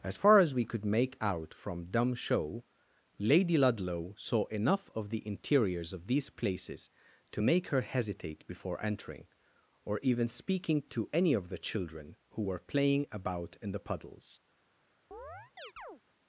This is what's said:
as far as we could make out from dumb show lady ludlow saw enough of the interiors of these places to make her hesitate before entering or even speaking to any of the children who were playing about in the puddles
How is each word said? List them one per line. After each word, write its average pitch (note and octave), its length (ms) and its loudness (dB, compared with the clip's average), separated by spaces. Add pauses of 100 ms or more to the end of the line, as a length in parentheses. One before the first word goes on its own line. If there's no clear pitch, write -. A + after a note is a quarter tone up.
as F#2+ 140 -4
far G#3 220 8
as D#3 160 4
we B2 100 4
could G#2+ 180 -4
make A2+ 380 2
out F2 320 -2
from F2 320 -6
dumb A#2 300 0
show G2 480 -2 (560)
lady E3 360 4
ludlow F#2+ 640 2
saw A2 280 0
enough A2 500 0
of G#2 140 -2
the G#2+ 180 -4
interiors F#2+ 640 0
of F2+ 160 -10
these C3+ 220 0
places - 600 -4 (420)
to - 100 -2
make D#3+ 300 4
her C3+ 120 2
hesitate G#2 680 -4
before F2+ 360 -6
entering G2+ 420 -4 (600)
or G#2 180 -2
even A#2+ 260 2
speaking F3+ 600 -2
to A2+ 240 -2
any F3 180 4
of F2+ 160 0
the F2+ 100 -6
children D#2+ 560 -4 (160)
who A2+ 120 -4
were F#2+ 180 -2
playing C#3+ 540 0
about F2+ 480 -4
in G#2 100 -4
the G2 80 -4
puddles - 640 -8 (1900)